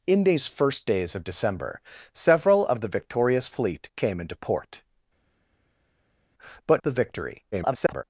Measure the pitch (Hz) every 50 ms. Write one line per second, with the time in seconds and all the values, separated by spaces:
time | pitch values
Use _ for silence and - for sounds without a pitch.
0 | _ - 190 202 196 190 175 147 - - - - 147 139 131 - - - 104 95
1 | 90 82 - 98 82 - 90 - - 107 95 80 67 - - - _ - - -
2 | - - _ - - 175 165 165 - 196 202 202 202 - 123 117 110 104 - 101
3 | - _ - 120 120 123 127 127 123 - - - 120 95 80 - - - _ -
4 | - 110 95 87 85 80 - _ - - 101 - - _ - - _ _ _ _
5 | _ _ _ _ _ _ _ _ _ _ _ _ _ _ _ _ _ _ _ _
6 | _ _ _ _ _ _ _ _ - - - - _ - 156 - - 151 127 127
7 | 117 - - - 76 60 - - _ _ 107 92 85 - 135 - - - - -
8 | -